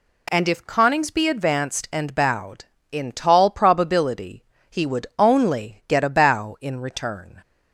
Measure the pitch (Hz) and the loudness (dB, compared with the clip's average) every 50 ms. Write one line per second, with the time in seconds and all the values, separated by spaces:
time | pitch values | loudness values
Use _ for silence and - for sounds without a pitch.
0 | _ _ _ _ _ - 165 175 175 175 170 - _ - - 233 226 240 277 311 | _ _ _ _ _ -4 -2 -2 0 -2 -4 -4 _ -6 0 2 2 2 2 -2
1 | 311 294 _ 320 320 320 311 226 180 160 143 143 143 135 - - - _ - 156 | -6 -4 _ -2 -2 -2 -2 0 0 0 0 0 -2 -4 -6 -10 -10 _ -6 -6
2 | 156 143 135 151 143 135 120 104 95 95 95 - - _ _ _ _ _ - 151 | -6 -4 -2 0 0 0 0 -2 -6 -14 -18 -20 -20 _ _ _ _ _ -8 -8
3 | 139 123 - - - 170 170 180 190 208 _ - 214 190 170 170 180 156 180 175 | -8 -8 -10 -4 2 4 6 6 6 4 _ 2 4 4 4 4 0 0 0 0
4 | 156 131 117 104 95 92 101 - _ _ _ _ _ _ - 185 160 139 131 123 | 0 -2 -4 -8 -10 -14 -16 -20 _ _ _ _ _ _ -6 -4 -4 -2 -4 -6
5 | - - _ - 202 226 254 277 254 190 147 117 107 117 110 _ _ - 147 139 | -6 -8 _ 2 4 4 4 4 2 0 0 -2 -6 -12 -18 _ _ 0 0 0
6 | 139 139 135 160 151 143 127 107 107 107 107 _ 135 139 131 127 127 131 - - | 0 0 2 4 4 4 4 2 -4 -12 -14 _ -10 -10 -8 -8 -10 -10 -10 -8
7 | - 120 107 92 87 87 - 101 _ _ _ _ _ _ | -8 -8 -8 -10 -14 -20 -20 -20 _ _ _ _ _ _